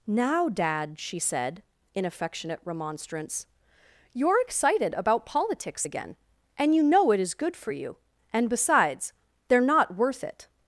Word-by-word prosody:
"Now, 260 +10 +1
dad," 155 - -2
she 180 - -7
said, 165 +2 -2 0.3
in 195 -1 -2
affectionate 165 -1 -6
remonstrance, 155 -2 -7 0.7
"you're 350 - +3
excited - - +1
about 225 +1 +1
politics 375 +7 -3
again, - - -9 0.4
and 300 +2 +3
you 320 - +5
know 350 - +6
it 205 -2 +3
is 180 -2 -2
good 330 - -4
for - - -8
you. - - -9 0.4
And 230 +1 +1
besides, 245 +6 +3 0.3
they're 250 -1 +6
not 260 - +4
worth 250 +4 -1
it." - - -11
230 Hz, 145 wpm, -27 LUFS, -, 0.7 s, know